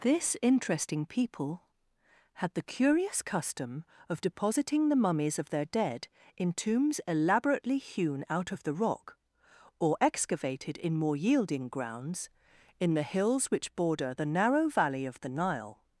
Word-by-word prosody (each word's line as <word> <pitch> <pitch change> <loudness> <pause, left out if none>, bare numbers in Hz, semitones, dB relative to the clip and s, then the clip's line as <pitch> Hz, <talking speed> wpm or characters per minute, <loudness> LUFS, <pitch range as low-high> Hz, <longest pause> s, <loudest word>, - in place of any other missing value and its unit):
This 305 +6 +3
interesting 180 - +2
people 175 - -3 0.7
had - - -4
the - - -2
curious 310 - +3
custom 140 +3 -4 0.2
of 175 -3 -3
depositing 285 - +1
the 295 - +4
mummies 160 - +2
of 160 -2 -5
their 150 -2 -1
dead 160 - -2 0.3
in 180 -2 -1
tombs 245 - +1
elaborately 230 - +3
hewn 160 - -3
out 175 +4 -2
of 195 - -8
the 150 - -2
rock, 220 +9 -3 0.6
or - - +2
excavated 150 - 0
in 165 -2 -1
more 155 -1 +1
yielding 170 - +1
grounds, 130 - -6 0.5
in 175 -3 +2
the 150 - +2
hills 215 - +1
which - - -2
border 155 -7 -1
the 155 - -3
narrow 230 - +3
valley 135 - +1
of 130 -2 -9
the 140 - -8
Nile. 130 - -3
175 Hz, 145 wpm, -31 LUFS, 150-245 Hz, 0.7 s, the